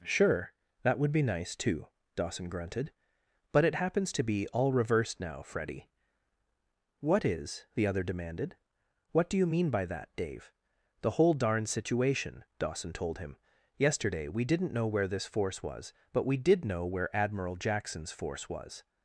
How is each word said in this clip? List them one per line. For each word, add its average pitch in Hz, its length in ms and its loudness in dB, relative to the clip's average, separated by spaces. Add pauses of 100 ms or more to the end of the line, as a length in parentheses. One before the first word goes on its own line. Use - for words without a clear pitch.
"Sure, 123 480 4 (300)
that 123 160 4
would 147 140 2
be 156 100 4
nice, 92 340 0
too," 82 300 0 (300)
Dawson 87 340 -4
grunted. 95 420 -6 (600)
"But 147 120 6
it 160 120 2
happens 185 360 -2
to - 120 0
be 104 240 0
all 131 260 0
reversed 113 460 2
now, 73 240 -8
Freddy." - 480 -8 (1080)
"What 180 220 2
is?" 80 520 -4
the 110 100 2
other 98 200 0
demanded. 87 500 -4 (560)
"What 170 180 4
do - 60 0
you 190 100 6
mean 165 260 2
by 98 160 0
that, 82 280 -8
Dave?" 71 380 -8 (480)
"The 113 100 2
whole 165 220 6
darn 110 320 2
situation," 120 800 -2 (140)
Dawson 80 340 -4
told 82 260 -4
him. 73 160 -10 (400)
"Yesterday 92 540 0
we 110 160 -2
didn't 165 280 0
know 117 140 0
where 101 220 2
this 95 160 -2
force 98 360 -2
was, 69 320 -10 (200)
but 120 140 2
we 135 100 2
did 175 260 4
know 87 220 -2
where 92 320 -2
Admiral 101 400 -2
Jackson's 92 560 -4
force - 380 -8
was. - 340 -10 (220)